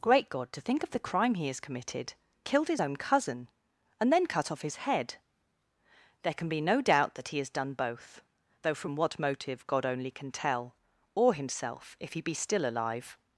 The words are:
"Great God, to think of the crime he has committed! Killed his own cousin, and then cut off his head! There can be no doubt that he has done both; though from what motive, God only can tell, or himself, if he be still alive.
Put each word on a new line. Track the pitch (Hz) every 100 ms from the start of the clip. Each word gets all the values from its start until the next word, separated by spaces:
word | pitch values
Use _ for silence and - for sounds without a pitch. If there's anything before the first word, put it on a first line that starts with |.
"Great | 220 262 -
God, | 135 123
to | -
think | - 277
of | -
the | -
crime | - 185 240
he | 196
has | 143 131
committed! | - 127 - 123 131 - _ _
Killed | - 277 311
his | 311
own | 147
cousin, | 143 - 277 - 123 123 _ _ _ _ _
and | 240
then | 330 359
cut | 170 -
off | 151
his | 151 -
head! | - 208 123 - _ _ _ _ _ _ _ - _ _
There | 175
can | 156 165
be | 156
no | 156 247
doubt | 254 147 143
that | - -
he | 147
has | 135
done | 147 135
both; | 135 123 117 - - _ _ _ _
though | 160
from | 151 147
what | 143 160 -
motive, | 147 139 - 127 -
God | 135
only | 131 127 131
can | - 139
tell, | - 151 123 123 _ _ _ _
or | - 247
himself, | 156 135 - 120 127 - -
if | 131
he | 165
be | 165
still | - - 208
alive. | 131 117 113 117 - - _